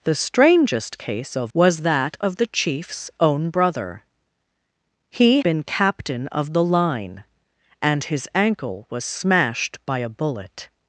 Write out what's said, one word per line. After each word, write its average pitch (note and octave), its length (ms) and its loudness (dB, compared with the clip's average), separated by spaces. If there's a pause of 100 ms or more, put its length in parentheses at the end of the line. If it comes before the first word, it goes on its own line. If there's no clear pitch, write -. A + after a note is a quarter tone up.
The D#3+ 120 0
strangest C#4 800 4
case A#2 380 -8
of A#2+ 180 -4
was E3+ 260 4
that D3+ 420 0
of F#3 160 -2
the D#3+ 100 0
chief's - 720 -6
own D#3 320 2
brother. C3 540 -2 (1040)
He B3 340 4
been D#3+ 220 0
captain C#3 640 -2
of D3+ 260 -4
the E3+ 100 2
line, C3+ 600 -2 (580)
and D3 220 0
his C#3+ 300 -4
ankle D3+ 560 -2
was A#2+ 140 -6
smashed F3 840 0
by C3 140 -2
a A#2+ 100 -4
bullet. A2+ 600 -8 (180)